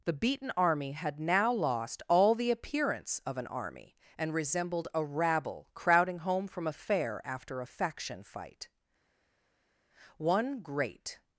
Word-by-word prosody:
The 170 Hz, -, 0 dB
beaten 265 Hz, -, -1 dB
army 155 Hz, -6 st, +2 dB
had 150 Hz, -1 st, -5 dB
now 190 Hz, +9 st, +4 dB
lost 120 Hz, -, -1 dB
all 195 Hz, +6 st, +8 dB
the 240 Hz, +1 st, -1 dB
appearance 290 Hz, +5 st, -1 dB
of -, -, -6 dB
an -, -, -4 dB
army, -, -, -9 dB, 0.2 s
and 160 Hz, -1 st, -2 dB
resembled 170 Hz, +2 st, -1 dB
a 160 Hz, -1 st, +1 dB
rabble 160 Hz, +2 st, -1 dB
crowding 175 Hz, +1 st, +5 dB
home 185 Hz, +3 st, -1 dB
from 180 Hz, -3 st, -7 dB
a 155 Hz, -, -1 dB
fair 145 Hz, -, -1 dB
after 130 Hz, 0 st, -7 dB
a 125 Hz, -, -8 dB
faction -, -, -5 dB
fight. -, -, -13 dB, 1.5 s
One 220 Hz, -, +1 dB
great 145 Hz, -, -5 dB
170 Hz, 140 wpm, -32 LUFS, 150-195 Hz, 1.5 s, all